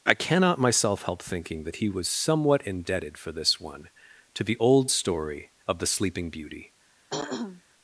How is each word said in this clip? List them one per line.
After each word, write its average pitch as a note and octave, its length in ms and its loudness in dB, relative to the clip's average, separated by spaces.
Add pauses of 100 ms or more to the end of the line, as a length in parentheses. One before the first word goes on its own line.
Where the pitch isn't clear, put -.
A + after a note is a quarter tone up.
I A2 120 4
cannot F3 440 4
myself A#2 440 2
help F2 180 -4
thinking E2 440 -8
that D#2+ 100 -8
he G#2+ 140 -2
was F#2 180 -4
somewhat D3+ 580 2
indebted F2 540 -4
for - 120 -10
this D#2 300 0
one D2 280 -14 (440)
to - 100 -4
the G#2 140 0
old C3 340 6
story D#2 640 -4 (160)
of F2 120 -2
The F2 80 -2
Sleeping F2+ 420 -2
Beauty. D#2 440 -14 (1120)